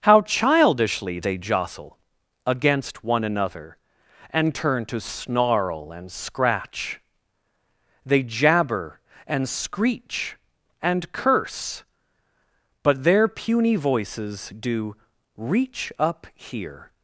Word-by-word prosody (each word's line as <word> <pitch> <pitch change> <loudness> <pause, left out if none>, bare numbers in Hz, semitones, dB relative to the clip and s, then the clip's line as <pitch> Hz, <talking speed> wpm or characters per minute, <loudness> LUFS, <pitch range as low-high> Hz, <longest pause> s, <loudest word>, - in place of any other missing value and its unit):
How 210 0 +9
childishly 145 - +3
they 95 +2 -2
jostle 95 -1 -4 0.5
against 135 0 +1
one 120 0 +1
another 100 -3 -4 0.5
and 160 -1 +2
turn 130 -5 -1
to 115 0 -5
snarl 105 - -1
and 90 +2 -13
scratch! - - -2 1.1
They 135 0 +4
jabber 140 +4 +2 0.3
and 135 -3 -1
screech 235 - -2 0.4
and 175 0 -1
curse, 265 0 0 1.0
but 140 -3 +3
their 205 +6 +6
puny 230 +1 +1
voices 110 - -3
do 110 -2 -4 0.4
reach 225 - -2
up 165 +2 -1
here. - - -11
130 Hz, 95 wpm, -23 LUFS, 110-175 Hz, 1.1 s, How